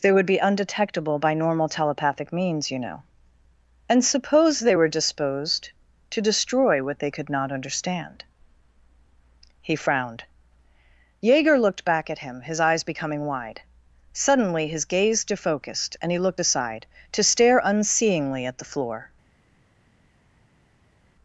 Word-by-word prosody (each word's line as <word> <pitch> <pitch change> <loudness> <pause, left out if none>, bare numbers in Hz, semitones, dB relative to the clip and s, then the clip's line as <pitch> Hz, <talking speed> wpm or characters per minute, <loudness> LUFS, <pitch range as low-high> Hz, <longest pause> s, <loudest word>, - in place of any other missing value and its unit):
They 195 - +5
would 195 -1 +5
be 190 0 +2
undetectable 195 -5 -1
by 155 +1 +1
normal 160 0 0
telepathic 150 -1 -2
means, 165 -5 -2
you 130 - -5
know. 120 -3 -10 0.8
And 250 +1 +4
suppose 290 +3 +4
they 230 -3 +4
were 165 -2 +4
disposed 155 - -2 0.4
to 225 - -3
destroy 220 - +2
what 145 +2 -6
they 145 -1 -4
could 150 0 -9
not 135 -1 -3
understand." 140 +6 -6 1.4
He 160 - -3
frowned. 125 -5 -2 1.0
Jaeger 285 +5 +5
looked 200 -4 0
back 165 -2 0
at 155 - -7
him, 125 -3 -12
his 160 +6 -5
eyes 160 0 +3
becoming 150 -2 -6
wide. 125 -6 -7 0.5
Suddenly, 190 - +2
his 155 -1 -3
gaze 205 +4 +1
defocused 175 - -4
and 165 - -5
he 175 - 0
looked 180 -1 -1
aside, 120 -9 0 0.3
to 210 - +1
stare 240 +5 +6
unseeingly 195 - +1
at 125 0 -8
the - - -13
floor. 115 -6 -7
160 Hz, 135 wpm, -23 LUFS, 145-200 Hz, 1.4 s, stare